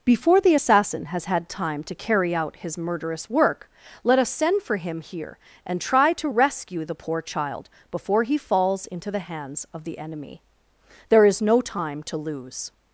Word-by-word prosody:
Before 335 - +5
the 370 -5 +6
assassin 220 -9 +3
has 175 -2 -5
had 175 -2 -2
time 155 -6 -5
to 185 - -9
carry 190 -3 +1
out 160 -3 -3
his 170 -2 -8
murderous 165 0 -6
work 310 +7 +2 0.4
let 255 +2 +5
us 250 -3 +3
send 345 +6 +1
for 215 - -2
him 165 -3 -7
here, 160 0 -11 0.3
and 180 0 -4
try 275 +5 +4
to 310 -3 -4
rescue 245 - 0
the 165 - -7
poor 165 +1 -5
child 150 -3 -6 0.2
before 200 +5 0
he 285 +6 0
falls 190 -6 0
into 180 +3 -9
the 205 - -3
hands 155 -6 -8
of 160 - -12
the 165 - -9
enemy. 155 -2 -12 0.7
There 220 -1 +9
is 205 +1 +4
no 225 +3 +5
time 155 -10 -6
to 160 - -6
lose." 145 -5 -8
180 Hz, 185 wpm, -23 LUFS, 160-230 Hz, 0.7 s, There